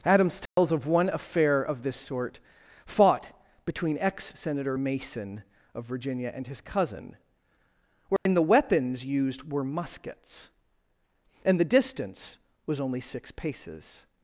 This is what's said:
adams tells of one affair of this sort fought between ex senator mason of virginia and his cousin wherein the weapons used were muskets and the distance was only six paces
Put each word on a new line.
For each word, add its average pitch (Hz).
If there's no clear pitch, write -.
adams 190
tells 180
of 139
one 170
affair 151
of 127
this 131
sort -
fought -
between 156
ex -
senator 139
mason 120
of 117
virginia 123
and 127
his 131
cousin 147
wherein 190
the 175
weapons 156
used 139
were 143
muskets -
and 185
the 170
distance 139
was 147
only 131
six -
paces -